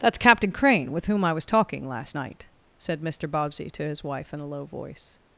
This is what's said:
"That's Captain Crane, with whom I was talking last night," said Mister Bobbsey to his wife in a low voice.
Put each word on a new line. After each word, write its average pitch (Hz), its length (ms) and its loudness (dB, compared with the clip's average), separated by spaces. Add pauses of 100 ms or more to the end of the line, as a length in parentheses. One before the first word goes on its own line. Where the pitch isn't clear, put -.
"That's - 160 4
Captain 226 340 6
Crane, 175 400 4
with 160 140 -4
whom 208 180 2
I 170 80 4
was 156 140 -2
talking 151 420 2
last 123 300 -6
night," 135 320 -8 (300)
said 160 260 -4
Mister 160 240 -4
Bobbsey 151 420 -2
to - 140 -6
his 147 220 -4
wife 139 280 -6
in 147 60 -8
a 147 80 -8
low 143 180 -8
voice. - 540 -12 (180)